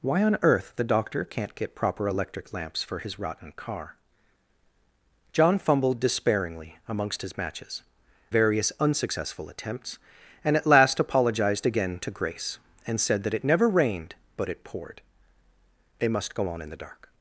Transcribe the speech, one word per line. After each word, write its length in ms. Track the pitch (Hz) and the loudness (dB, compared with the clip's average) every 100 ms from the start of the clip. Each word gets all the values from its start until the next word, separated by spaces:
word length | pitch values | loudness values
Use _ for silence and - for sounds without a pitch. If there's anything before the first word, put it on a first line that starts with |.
Why 220 | 127 165 | 0 2
on 160 | 214 208 | 2 4
earth 320 | 165 101 - - | 4 4 0 -6
the 60 | |
doctor 400 | 117 110 107 143 | 2 2 2 -6
can't 300 | - - 104 | -6 -6 -8
get 220 | - 107 | -6 -8
proper 320 | - 101 - 101 | -2 -2 0 -2
electric 460 | 98 92 95 - | 0 -4 -8 -10
lamps 280 | 95 80 - | -8 -6 -8
for 180 | - 87 | -6 -8
his 200 | 104 92 | -8 -6
rotten 340 | 90 80 80 | -8 -8 -14
car" 420 | - - 98 76 - _ _ _ _ _ _ _ _ _ _ _ _ _ | -12 -8 -8 -8 -16 _ _ _ _ _ _ _ _ _ _ _ _ _
John 280 | - 160 190 | 2 4 4
fumbled 400 | - 139 131 120 | 2 4 2 2
despairingly 760 | 123 - - 104 85 82 80 - - | 0 0 2 2 0 -8 -14 -16 -8
amongst 340 | 107 104 - | -4 -4 -6
his 160 | 95 - | -8 -8
matches, 460 | 85 - - - _ _ _ _ _ | -8 -8 -14 -14 _ _ _ _ _
various 420 | 113 110 107 104 - | 2 4 2 -2 0
unsuccessful 680 | 151 143 107 - 78 - 82 | 0 0 -4 -6 -8 -10 -12
attempts, 500 | - 110 120 - - _ - - - | -10 -8 -8 -10 -16 _ -20 -20 -4
and 140 | 151 151 | 0 2
at 80 | 151 | 8
last 340 | 143 131 - | 8 8 4
apologized 640 | 123 131 120 107 104 104 | 2 4 2 2 2 2
again 340 | 127 113 92 87 | 0 0 -2 -4
to 100 | - | -8
Grace, 480 | 95 85 85 - - _ _ - | -4 -4 -4 -10 -12 _ _ -6
and 140 | 113 | -2
said 220 | - 104 | 0 0
that 120 | 101 | 0
it 100 | 110 | -2
never 240 | 135 170 226 | 0 2 4
rained 460 | 180 131 92 80 - _ - | 4 2 -2 -10 -18 _ -6
but 140 | 92 | -4
it 140 | 85 | -6
poured. 360 | - 95 78 - _ _ _ _ _ _ _ _ _ _ | -8 -10 -10 -16 _ _ _ _ _ _ _ _ _ _
They 80 | 117 | 0
must 260 | 107 - | 0 -4
go 140 | - 95 | -4 -4
on 120 | 85 | -4
in 80 | 76 | -10
the 80 | 76 | -12
dark. 320 | 78 - - _ | -14 -16 -20 _